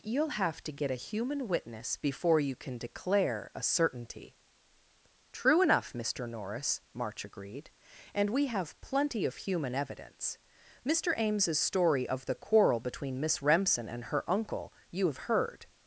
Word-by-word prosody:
"You'll 270 +3 -1
have 170 -4 -1
to 155 - -5
get 140 -1 -3
a 125 -1 -4
human 250 +5 -3
witness 120 - -2
before 155 +3 +2
you 140 -3 -1
can 130 -3 -8
declare 185 +11 -1
a - - -8
certainty." 125 -9 0 1.0
"True 330 +5 +5
enough, 350 -5 +4
Mister 120 +1 -3
Norris," 115 +2 -3
March 115 -4 -5
agreed. 100 +8 -12 0.4
"And 205 0 +2
we 275 +6 +2
have 195 - -4
plenty 275 -6 0
of - - -3
human 165 -10 -2
evidence. 140 +2 -4 0.5
Mister 325 +2 +2
Ames's 210 -7 +2
story 160 -7 +3
of 130 0 -4
the - - 0
quarrel 215 - +5
between 130 +2 -5
Miss 155 -1 +1
Remsen 150 - +4
and 120 +1 -7
her 130 - -1
uncle, 205 +4 -1 0.2
you 185 +1 +1
have 145 -6 -5
heard. - - 0
155 Hz, 155 wpm, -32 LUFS, 125-210 Hz, 1.0 s, True